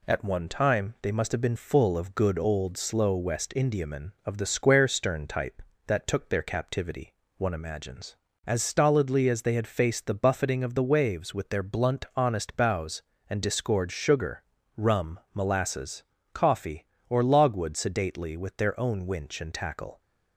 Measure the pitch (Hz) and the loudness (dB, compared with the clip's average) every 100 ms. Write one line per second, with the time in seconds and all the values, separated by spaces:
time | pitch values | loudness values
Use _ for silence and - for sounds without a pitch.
0 | - 117 98 90 85 - 139 113 98 - | 0 -2 0 -4 -4 0 2 2 -2 -4
1 | 104 110 110 120 123 117 - 147 110 85 | -2 -2 0 0 0 -2 2 4 4 0
2 | 90 - 104 87 98 101 95 90 - 110 | -4 2 2 4 2 0 -2 -6 -4 0
3 | 104 92 90 78 - 135 131 104 76 71 | 2 0 -2 -4 -4 -2 0 -2 -4 -8
4 | 78 _ - 101 101 - 131 135 135 - | -10 _ -10 -6 -4 2 6 6 6 0
5 | 98 80 73 - 65 - - _ - 107 | -2 -4 -4 -6 -6 -10 -20 _ -2 -2
6 | - 143 - 87 - 87 - - 87 71 | 0 -4 0 -4 -2 -8 -4 -4 -4 -8
7 | - _ _ _ 95 80 80 78 71 65 | -14 _ _ _ -4 -4 -8 -10 -12 -14
8 | - _ _ _ - 117 - - 151 147 | -16 _ _ _ -4 -2 0 4 4 4
9 | 135 135 131 117 120 117 113 - 123 - | 4 2 2 2 0 -2 -2 0 0 0
10 | - 107 131 135 135 131 127 123 127 151 | -4 2 2 2 -2 0 -2 0 2 2
11 | 127 85 90 98 - 101 95 110 123 135 | 2 -2 -6 -8 -4 -4 -2 0 0 0
12 | - - 123 107 - - 120 92 78 - | -6 0 0 0 -4 0 2 0 -4 -10
13 | _ _ _ 101 98 - - 101 90 - | _ _ _ -4 -2 -4 0 0 0 -2
14 | - 143 82 57 _ _ _ - 110 104 | 2 2 2 -8 _ _ _ -2 2 2
15 | 80 87 _ 101 98 95 90 - 65 - | -2 -10 _ -4 0 0 0 -6 -10 -12
16 | _ _ _ - 160 123 - 76 _ _ | _ _ _ 0 2 2 -4 -10 _ _
17 | _ 120 123 147 147 101 80 78 - 92 | _ 0 4 6 6 4 -4 -2 -4 -2
18 | 95 - 85 80 95 - 104 - 123 101 | -2 -4 -8 -6 -8 -2 -2 0 -2 -2
19 | 92 90 71 - 82 - 85 - - - | -4 -6 -6 -10 -10 -8 -8 -8 -12 -14
20 | _ _ _ | _ _ _